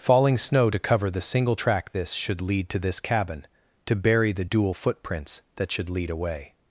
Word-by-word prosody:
Falling 130 0 +5
snow 125 -1 +4
to 105 - -2
cover 100 -2 +1
the 95 0 -4
single 120 +4 +3
track 105 - -1
this - - -2
should 90 -3 -2
lead 95 0 -2
to 100 -1 -2
this 95 0 0
cabin, 90 - -3 0.4
to 115 - 0
bury 110 +2 +3
the 95 -2 -5
dual 95 0 0
footprints 80 -3 -3
that - - -3
should 85 - 0
lead 90 -1 -4
away. 80 -3 -7
100 Hz, 195 wpm, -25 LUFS, 90-115 Hz, 0.4 s, Falling